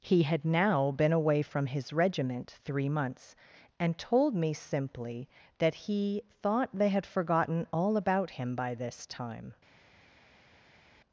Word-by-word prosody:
He 180 -4 +5
had 160 -1 0
now 165 -3 +4
been 155 +3 +3
away 155 -2 +4
from 145 0 -2
his 135 +1 -5
regiment 150 -7 0
three 140 -1 -2
months, 145 -4 -4 0.4
and 170 -1 0
told 260 +5 +3
me 165 -4 +1
simply 130 -4 -6 0.3
that 160 -2 +3
he 205 0 -1 0.2
thought 225 +5 +1
they 205 +2 +3
had 200 -2 +1
forgotten 165 -2 +1
all 190 +7 +2
about 190 -3 +1
him 125 -3 -5
by 125 -1 -3
this 120 0 -8
time. 115 - -10
160 Hz, 140 wpm, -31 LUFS, 135-190 Hz, 0.4 s, He